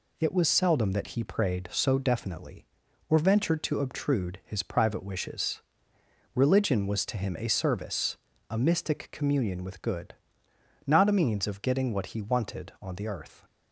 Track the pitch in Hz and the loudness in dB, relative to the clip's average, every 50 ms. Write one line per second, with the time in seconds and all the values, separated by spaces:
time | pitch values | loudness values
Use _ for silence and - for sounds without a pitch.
0 | _ _ _ _ 160 151 - 185 165 - - - 185 180 160 127 110 98 92 101 | _ _ _ _ -2 0 2 2 2 2 2 2 4 4 4 4 2 2 2 0
1 | - - - 120 110 - - - 107 92 90 92 92 - - - - 139 131 135 | -2 -2 -4 -4 -4 -2 0 0 2 2 2 -2 -4 -4 -6 -2 2 2 2 2
2 | 131 - 123 - - 95 87 - - 73 78 - - _ _ _ _ _ _ _ | 2 0 0 0 -2 -8 -8 -8 -10 -14 -14 -16 -20 _ _ _ _ _ _ _
3 | _ _ 156 151 156 185 202 208 - - 165 156 - - - 101 139 127 - - | _ _ 2 4 4 4 4 4 4 2 0 -2 0 -2 0 0 -2 -2 -4 -6
4 | - - 135 101 90 87 98 - _ - 110 98 - _ - 135 113 110 104 90 | 0 0 2 2 0 -2 -6 -10 _ -8 -8 -8 -6 _ 2 2 2 2 2 -2
5 | - 98 95 - - - - - - - - - _ _ _ _ _ _ _ _ | -6 -6 -8 -6 -8 -8 -6 -6 -6 -6 -6 -10 _ _ _ _ _ _ _ _
6 | _ _ _ _ _ _ _ 127 135 147 175 208 202 - 127 107 98 98 104 98 | _ _ _ _ _ _ _ 2 4 6 6 4 4 4 2 2 2 0 -2 -2
7 | - - - 98 92 95 90 - 113 107 - - - 151 123 92 - 92 - - | -2 -6 -6 -4 -2 -2 -2 -2 -2 -2 -2 0 0 0 0 0 -4 -8 -6 -4
8 | - - - _ _ _ _ _ _ _ 113 110 127 160 170 - - - 151 151 | -4 -6 -6 _ _ _ _ _ _ _ -2 0 2 2 2 0 0 -2 -4 -4
9 | - - - - 143 143 143 139 123 101 92 90 90 95 98 - - 120 95 85 | -4 -18 -6 -2 0 2 2 2 2 0 -2 -2 -4 -6 -8 -4 -4 -4 -4 -4
10 | 92 - - _ _ _ _ _ _ _ _ _ _ _ _ _ _ 135 143 175 | -8 -12 -18 _ _ _ _ _ _ _ _ _ _ _ _ _ _ 2 4 4
11 | 202 208 202 196 160 120 107 101 - 107 98 - - 127 127 135 131 123 104 98 | 4 4 4 4 2 2 2 0 -2 -4 -4 -2 -2 0 0 0 0 0 0 -2
12 | 98 - - 110 101 107 127 123 110 - - 92 90 - - _ - 95 92 90 | -2 -2 -6 -6 -2 0 0 0 0 -2 -6 -10 -10 -10 -14 _ -8 -8 -6 -4
13 | 104 110 101 82 80 - - - - _ _ _ _ _ | -4 -4 -6 -6 -10 -14 -18 -20 -20 _ _ _ _ _